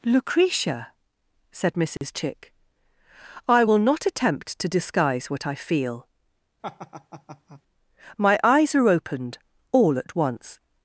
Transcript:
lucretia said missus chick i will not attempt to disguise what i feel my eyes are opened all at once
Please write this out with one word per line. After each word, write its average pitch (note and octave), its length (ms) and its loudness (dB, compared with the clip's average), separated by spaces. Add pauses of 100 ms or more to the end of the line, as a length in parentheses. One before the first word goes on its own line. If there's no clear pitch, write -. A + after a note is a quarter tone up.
lucretia A#3 880 0 (580)
said - 240 -2
missus D#3+ 340 -4
chick - 440 -10 (960)
i A#3+ 160 6
will G#3+ 160 4
not B3+ 260 0
attempt - 540 -4
to F3+ 100 -4
disguise D3+ 600 -2
what C#3 160 -6
i C#3 80 -6
feel B2+ 520 -6 (2000)
my G3+ 240 4
eyes C#4+ 320 4
are C4 120 4
opened C3+ 520 0 (340)
all F3+ 240 4
at - 180 -8
once C#3 440 -4 (260)